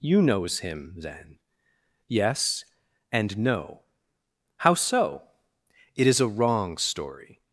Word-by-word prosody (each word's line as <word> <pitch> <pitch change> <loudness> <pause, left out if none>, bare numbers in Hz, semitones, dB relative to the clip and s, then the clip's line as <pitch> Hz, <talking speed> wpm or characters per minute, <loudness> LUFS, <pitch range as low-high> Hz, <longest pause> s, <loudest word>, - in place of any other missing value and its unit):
"You 185 +7 +4
knows 100 - +1
him, 80 -1 -11
then?" 80 -3 -15 0.7
"Yes, - - 0 0.5
and 105 -3 -1
no." 120 +1 -3 0.8
"How 170 - +6
so?" 245 +8 0 0.7
"It 130 - +3
is 130 0 +6
a 130 - +4
wrong 110 -6 -1
story." - - -5
115 Hz, 110 wpm, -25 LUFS, 90-130 Hz, 0.8 s, How